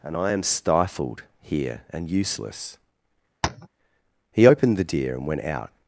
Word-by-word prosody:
and 80 Hz, +3 st, -8 dB
I 95 Hz, +4 st, -1 dB
am 100 Hz, -2 st, -1 dB
stifled 80 Hz, -8 st, 0 dB, 0.2 s
here 70 Hz, -4 st, -5 dB
and 80 Hz, +1 st, -9 dB
useless." 95 Hz, +1 st, -4 dB, 1.5 s
He 115 Hz, +3 st, +8 dB
opened 130 Hz, -3 st, +8 dB
the 95 Hz, -, 0 dB
deer 65 Hz, -6 st, -3 dB
and 65 Hz, +2 st, -8 dB
went 75 Hz, -1 st, -4 dB
out. 75 Hz, -5 st, -6 dB
85 Hz, 145 wpm, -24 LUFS, 75-95 Hz, 1.5 s, He